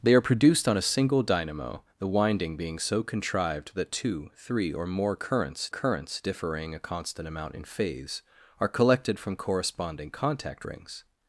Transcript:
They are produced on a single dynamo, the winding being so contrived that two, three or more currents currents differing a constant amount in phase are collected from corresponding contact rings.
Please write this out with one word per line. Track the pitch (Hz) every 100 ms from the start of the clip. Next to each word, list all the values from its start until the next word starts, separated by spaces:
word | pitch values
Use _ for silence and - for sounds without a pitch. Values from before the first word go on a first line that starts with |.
They | 117
are | 123
produced | - 120 147 170 -
on | 98
a |
single | - - 135 135
dynamo, | 110 90 80 76 62 57 _ _
the | 95
winding | 101 107 101 82 80
being | 82 80
so | - 107
contrived | 113 110 - 98 85 76 -
that | 95 85
two, | - 123 82 76
three | - - 120 87
or | 71 87
more | 92 101
currents | - - 131 76 - -
currents | - 135 85 73 -
differing | - - 85 78 80
a | 80
constant | - 87 82 - 80
amount | 80 78
in | -
phase | - - 98 69 - - _ - - _
are | 101
collected | - 123 127 - 101
from | - 95
corresponding | - 95 90 - 85 76 76
contact | - 143 147 - -
rings. | - - - - _ _